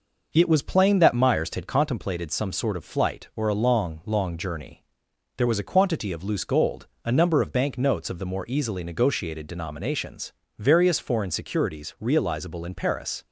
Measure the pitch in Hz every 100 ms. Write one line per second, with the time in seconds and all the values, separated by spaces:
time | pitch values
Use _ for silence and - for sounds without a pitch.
0 | _ _ _ 151 170 156 - 185 196 202
1 | 165 120 131 92 82 - - 131 151 117
2 | - 87 82 - 104 - 113 90 - 143
3 | 98 - - - 110 104 120 117 90 80
4 | 107 107 92 82 98 82 62 - _ _
5 | _ _ _ - 120 104 - 185 196 160
6 | 101 82 95 101 - 143 113 65 - _
7 | 120 127 175 156 87 123 139 127 135 92
8 | - 87 92 92 - 135 120 92 85 85
9 | 127 - 85 78 78 87 80 76 107 151
10 | - 55 - _ _ - 107 170 180 160
11 | - 117 98 - 85 165 110 76 - -
12 | 110 151 92 78 82 85 87 92 180 69
13 | - - _